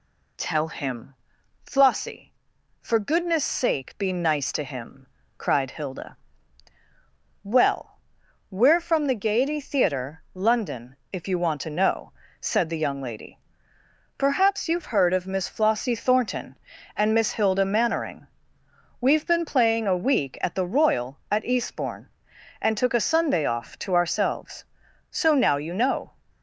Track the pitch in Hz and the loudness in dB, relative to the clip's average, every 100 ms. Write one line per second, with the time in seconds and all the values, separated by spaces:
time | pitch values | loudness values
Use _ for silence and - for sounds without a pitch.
0 | _ _ _ - - 160 160 - 139 120 | _ _ _ -10 -2 -2 -2 -4 -6 -6
1 | 127 - _ _ _ _ - 269 269 - | -10 -20 _ _ _ _ -4 4 4 4
2 | 143 - - _ _ _ _ _ - 226 | -10 -12 -20 _ _ _ _ _ -2 -2
3 | 202 330 349 330 - - 233 143 - - | 2 0 2 -2 -2 -2 0 -2 -6 -6
4 | 190 180 170 151 143 - 135 131 117 131 | -4 0 0 0 -2 -6 -6 -8 -10 -16
5 | 131 _ _ _ - 147 135 - 143 135 | -20 _ _ _ 0 0 0 -6 -8 -8
6 | - - - _ _ - - _ _ _ | -12 -16 -20 _ _ -20 -20 _ _ _
7 | _ _ _ _ 196 240 180 - - _ | _ _ _ _ 0 4 4 0 -10 _
8 | _ _ _ _ _ 185 254 339 - 320 | _ _ _ _ _ 2 4 4 2 0
9 | 285 226 214 220 269 302 - 277 196 139 | 2 0 0 0 0 -2 -4 0 0 0
10 | 131 160 - 185 202 240 175 123 123 131 | -6 -10 -16 -2 2 2 0 -6 -10 -20
11 | _ 180 190 180 175 147 165 151 185 - | _ -8 -4 0 0 -2 -4 0 0 0
12 | - - - _ - 214 165 165 151 139 | -10 -20 -20 _ -2 0 0 0 -2 -2
13 | 131 110 - - _ _ _ _ _ _ | -6 -8 -14 -20 _ _ _ _ _ _
14 | _ _ 277 277 381 392 - 339 - 214 | _ _ 0 2 2 2 -4 -4 0 2
15 | 180 185 180 190 - - 214 214 - 226 | 4 2 0 -4 -4 0 0 2 -2 -2
16 | - 254 226 131 262 - - - - - | 2 2 2 -6 -10 -18 -20 -20 -12 -2
17 | 214 220 226 - 202 190 196 208 233 156 | 2 2 0 0 2 2 0 0 0 -2
18 | 110 - - _ _ _ _ _ _ _ | -6 -12 -20 _ _ _ _ _ _ _
19 | 247 302 - 339 330 269 226 226 214 180 | 2 2 2 0 2 2 2 2 0 0
20 | 214 233 139 - 175 - 180 240 302 127 | 2 0 0 -4 -4 -2 0 2 4 2
21 | 123 139 _ 214 220 254 - - 135 101 | -4 -10 _ -2 0 -2 -2 -6 -6 -6
22 | 123 _ _ - - - 220 214 247 240 | -14 _ _ -20 -20 -4 -2 0 0 0
23 | - 320 330 175 139 117 - - - 175 | 0 0 2 0 0 -2 -6 -12 0 0
24 | 175 - 180 120 - - - _ _ _ | 2 0 0 -2 -8 -18 -20 _ _ _
25 | _ - 320 294 180 143 151 180 262 175 | _ -2 2 4 4 0 -2 0 0 0
26 | - _ _ _ | -6 _ _ _